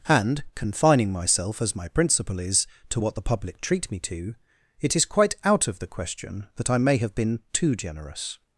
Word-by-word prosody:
And, 145 -1 +3
confining 115 0 +3
myself, 95 +5 +1
as 110 -4 0
my 90 -4 -8
principle 115 - +2
is, 95 +2 +3 0.2
to - - -1
what 110 -1 -2
the 110 - -8
public 95 -6 -5
treat 180 -6 -2
me 100 - -6
to, 90 +6 -7 0.5
it 145 - +1
is 165 - +6
quite 210 0 +3
out 205 0 +5
of - - -6
the - - -8
question 100 0 -9
that 120 +1 -2
I 125 - +3
may 135 +1 +4
have 115 -4 -4
been 115 0 -2
too 160 -8 +2
generous. 75 -6 -8
110 Hz, 195 wpm, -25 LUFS, 95-145 Hz, 0.5 s, is